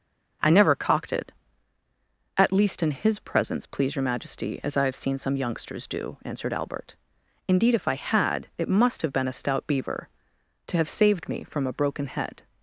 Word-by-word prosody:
"I 155 - +5
never 205 +5 +8
cocked - - 0
it - - -3 1.0
at 195 0 +5
least 200 -2 +2
in 155 -2 +2
his 215 +8 0
presence, - - -1
please 140 0 -1
your 135 - -1
Majesty, 125 -3 -3
as 145 0 -3
I 140 -1 +3
have 130 0 -1
seen 135 0 -2
some 135 0 -1
youngsters 120 -4 -5
do," - - -6
answered - - -5
Albert; - - -6 0.5
"indeed 230 +6 +5
if 215 - -1
I - - +1
had, 210 +9 0
it 165 - -2
must 235 +6 +4
have 160 - 0
been 130 -1 0
a 130 - -3
stout 135 +1 -2
beaver 140 -3 -2 0.6
to - - -1
have 160 -2 +2
saved 210 -5 +3
me - - -4
from 140 -3 -3
a 130 - -3
broken 145 -1 -1
head." 130 - -6
145 Hz, 190 wpm, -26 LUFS, 135-195 Hz, 1.0 s, never